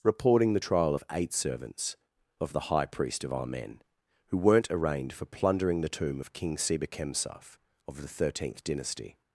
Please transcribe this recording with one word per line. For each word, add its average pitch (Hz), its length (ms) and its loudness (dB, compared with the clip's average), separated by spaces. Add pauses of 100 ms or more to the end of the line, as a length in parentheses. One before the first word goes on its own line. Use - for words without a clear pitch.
reporting 117 500 6
the 101 60 2
trial 85 380 2
of 71 180 -2
eight 82 220 -2
"servants - 600 -4 (440)
of 80 120 -2
the 76 100 0
High 73 240 2
Priest - 380 -4
of 65 80 -4
Amen," 64 500 -6 (460)
who 95 100 0
weren't 104 320 6
arraigned 76 420 0
for - 140 -10
plundering 92 560 2
the 80 60 0
tomb 71 320 -4
of - 160 -10
King 80 240 -4
Sebekemsaf - 1000 -6 (300)
of 69 140 -12
the 71 60 -10
thirteenth - 560 -4
dynasty. 65 520 -6 (180)